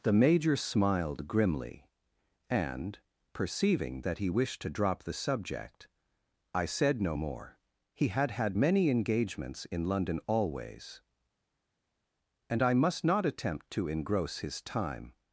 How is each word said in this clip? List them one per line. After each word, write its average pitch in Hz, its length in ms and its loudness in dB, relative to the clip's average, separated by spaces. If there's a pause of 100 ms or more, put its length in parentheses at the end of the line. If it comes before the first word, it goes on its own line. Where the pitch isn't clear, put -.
The 110 100 4
Major 151 420 6
smiled 90 720 0
grimly, 82 600 0 (640)
and, 82 480 -2 (360)
perceiving 87 680 0
that 85 160 -4
he 95 140 0
wished 120 320 -2
to - 80 -4
drop 95 340 0
the 82 100 -6
subject, - 760 -6 (680)
I 90 120 0
said 139 340 2
no 80 160 2
more. 71 440 -6 (360)
He 139 140 0
had 123 240 0
had 104 260 0
many 170 320 4
engagements 110 760 0
in 85 180 -2
London 90 420 0
always, 67 760 -4 (1500)
and 117 120 0
I 127 120 4
must 156 320 2
not 190 180 2
attempt 92 480 -4
to 92 160 -2
engross 80 520 -2
his 76 200 -8
time. 65 540 -6 (200)